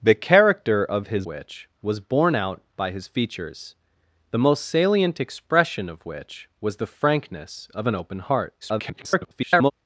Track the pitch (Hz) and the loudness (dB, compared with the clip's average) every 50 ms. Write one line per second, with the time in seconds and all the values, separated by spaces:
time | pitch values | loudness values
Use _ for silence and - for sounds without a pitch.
0 | - 110 110 - - - 175 196 214 214 190 - _ 113 107 101 98 - 101 104 | 6 6 4 4 4 6 6 8 8 6 2 0 _ 0 2 2 2 0 -2 -4
1 | 98 - 113 98 95 85 76 73 71 - - - - _ _ _ - 104 107 107 | -2 -2 -4 -4 -4 -4 -10 -12 -12 -14 -18 -20 -20 _ _ _ -4 -4 -4 -4
2 | 98 _ 127 139 165 175 151 110 95 95 92 - _ _ _ - 98 92 92 98 | -4 _ 2 2 4 4 2 0 -2 -4 -6 -8 _ _ _ -6 -6 -4 -4 -8
3 | 92 - _ 131 117 110 - - 87 76 73 - - - _ _ _ _ _ _ | -12 -6 _ -2 -2 -2 -4 -10 -10 -10 -12 -16 -20 -20 _ _ _ _ _ _
4 | _ _ _ _ _ _ - 117 127 143 147 143 - - - 160 175 196 208 202 | _ _ _ _ _ _ -2 2 4 4 2 2 -2 -2 0 0 2 2 2 2
5 | 190 175 165 - 135 - - - _ _ 160 170 165 - - - 95 87 82 80 | 0 0 -2 -6 -8 -8 -10 -20 _ _ 2 2 2 2 -4 -8 -8 -8 -10 -12
6 | _ 87 78 73 69 _ - - - _ _ _ 107 107 101 _ 113 - _ _ | _ -12 -12 -12 -14 _ -20 -20 -20 _ _ _ -4 -4 -4 _ -8 -8 _ _
7 | - 147 151 147 - - 95 80 73 - - - - _ _ 104 110 120 107 90 | 2 2 2 0 -2 -8 -14 -14 -14 -14 -16 -18 -18 _ _ -2 -2 -2 -2 -2
8 | 85 _ 95 95 90 - 139 120 92 80 _ _ - - - 107 - - - - | -6 _ -10 -12 -4 -2 -2 -2 -2 -6 _ _ -6 -4 -4 -4 -4 -8 -14 -14
9 | - - - 180 - _ _ - - - - - 131 143 _ _ _ | -4 -2 -2 -2 -2 _ _ -8 -2 2 2 4 4 2 _ _ _